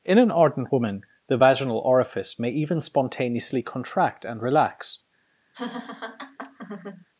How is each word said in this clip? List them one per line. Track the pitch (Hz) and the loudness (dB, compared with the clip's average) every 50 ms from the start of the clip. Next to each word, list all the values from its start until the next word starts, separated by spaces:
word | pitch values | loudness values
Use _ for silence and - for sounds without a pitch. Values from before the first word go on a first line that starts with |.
| _ | _
In | - 190 | 4 6
an | 226 254 214 | 6 6 6
ardent | - 165 165 143 - 143 123 - | 4 4 4 4 4 -2 -2 0
woman | 139 131 117 107 98 98 - _ _ _ _ | 0 0 0 0 -4 -6 -10 _ _ _ _
the | _ 135 | _ 2
vaginal | 117 131 131 135 131 135 127 110 107 | 6 6 6 6 4 0 -2 -2 -2
orifice | - 131 127 127 123 - - - - - - - | 0 2 2 2 2 0 -4 -8 -8 -6 -8 -4
may | 117 123 | -4 -4
even | 135 151 151 147 180 160 | -2 -4 -2 -2 -2 -2
spontaneously | 147 - - 143 131 120 - - 131 123 120 117 - - - 127 117 | -2 -2 0 0 -2 -2 -2 -4 -4 -2 -2 -4 -4 -2 -4 -4 -4
contract | - - 127 120 - - 190 175 123 - - - | -4 -8 -8 -8 -4 -2 0 0 0 -2 -6 -12
and | 110 117 107 110 | -10 -8 -6 -2
relax. | 127 139 156 131 95 - _ - - - - _ _ _ _ _ _ _ _ _ _ _ - 247 - - 254 - - - - 226 220 - - 277 - _ - 269 - _ _ - 190 208 180 175 202 175 - - _ _ | 2 2 2 2 2 -2 _ -8 -8 -8 -8 _ _ _ _ _ _ _ _ _ _ _ -12 -10 -10 -10 -10 -12 -14 -14 -14 -14 -14 -14 -16 -18 -18 _ -18 -18 -18 _ _ -14 -14 -14 -14 -12 -16 -16 -16 -20 _ _